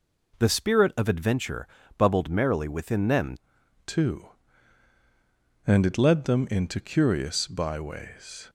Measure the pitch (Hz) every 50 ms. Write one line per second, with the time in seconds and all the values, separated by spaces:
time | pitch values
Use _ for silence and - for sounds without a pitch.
0 | _ _ _ _ _ _ _ _ 117 110 - - _ 208 226 220 202 180 - -
1 | 107 110 95 85 82 110 123 131 - - 71 57 - _ - _ - _ - -
2 | 107 101 95 95 85 82 85 98 131 139 107 78 76 76 73 82 78 - 117 101
3 | 98 110 139 135 78 65 65 - _ _ _ _ _ _ _ _ _ - - 165
4 | 160 123 80 - - - - _ _ _ _ _ _ _ _ _ _ _ _ _
5 | _ _ _ _ _ _ _ _ _ _ _ _ _ - 101 98 95 92 - -
6 | 123 151 170 156 135 - 123 127 131 - 107 95 90 87 - 101 - - - 160
7 | 156 127 92 71 67 - - - - - - 90 82 78 78 76 78 76 - -
8 | - - - - - - - - - -